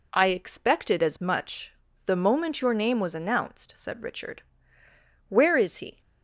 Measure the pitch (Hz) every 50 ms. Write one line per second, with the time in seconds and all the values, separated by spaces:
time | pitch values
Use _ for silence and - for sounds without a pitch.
0 | _ _ - 185 190 190 185 185 _ - - - _ 233 311 339 - - 208 165
1 | 165 156 151 - 175 180 180 135 - - - - - - _ _ _ _ _ _
2 | _ - 190 180 180 196 240 311 339 320 294 - 254 247 233 214 214 233 254 226
3 | 190 170 160 160 165 190 247 202 - - - - - - - - - - - 233
4 | 220 - - - - - - - _ _ _ _ _ _ _ _ _ - _ _
5 | _ _ _ _ _ _ 190 214 294 339 339 277 202 165 - - - 82 _ _
6 | _ _ _ _